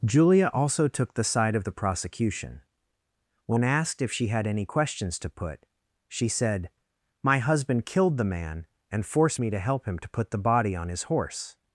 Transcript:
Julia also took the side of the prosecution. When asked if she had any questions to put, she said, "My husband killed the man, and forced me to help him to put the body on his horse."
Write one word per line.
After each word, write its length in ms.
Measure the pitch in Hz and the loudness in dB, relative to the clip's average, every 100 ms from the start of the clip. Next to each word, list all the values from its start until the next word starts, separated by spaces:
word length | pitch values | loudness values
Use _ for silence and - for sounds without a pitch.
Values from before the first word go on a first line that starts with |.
Julia 460 | 113 143 165 190 190 | 4 6 8 6 4
also 340 | 123 143 - 147 | 2 0 2 0
took 280 | - 123 - | 2 -2 0
the 100 | 110 | 0
side 300 | 120 110 107 | 2 2 2
of 100 | |
the 80 | 98 | -2
prosecution. 880 | - 101 92 92 - 110 - 62 65 _ _ _ _ _ _ _ _ - | -2 -2 -2 -6 -2 -2 -2 -10 -14 _ _ _ _ _ _ _ _ -2
When 180 | 117 | 0
asked 360 | 123 147 160 - | 2 0 -2 -4
if 120 | 131 | -4
she 160 | - 113 | -2 -2
had 180 | 113 107 | 0 0
any 180 | 104 | -2
questions 540 | 98 151 151 - 95 - | -2 0 0 -2 -6 -4
to 120 | 87 | -8
put, 360 | - 85 73 _ _ _ _ _ | -8 -8 -8 _ _ _ _ _
she 200 | - 113 | -4 -2
said, 420 | - 113 101 85 _ _ _ _ _ | 0 0 -2 -6 _ _ _ _ _
"My 160 | 139 135 | 0 2
husband 440 | 120 156 135 120 | 2 0 2 -2
killed 320 | - 185 185 135 | 0 2 2 2
the 160 | 104 | 0
man, 360 | 87 82 80 82 _ _ | -2 -6 -8 -12 _ _
and 120 | 104 | -6
forced 380 | 101 156 156 - | -2 2 2 0
me 100 | 117 | -2
to 100 | 101 | -2
help 260 | 98 135 - | -2 -4 -4
him 120 | 87 | -8
to 100 | - | -6
put 220 | - 113 | -6 -4
the 140 | 104 107 | -2 2
body 300 | 120 110 90 | 2 2 -2
on 140 | 85 | -4
his 140 | 90 | -6
horse." 520 | - 156 80 - - _ _ | -2 -2 -2 -8 -14 _ _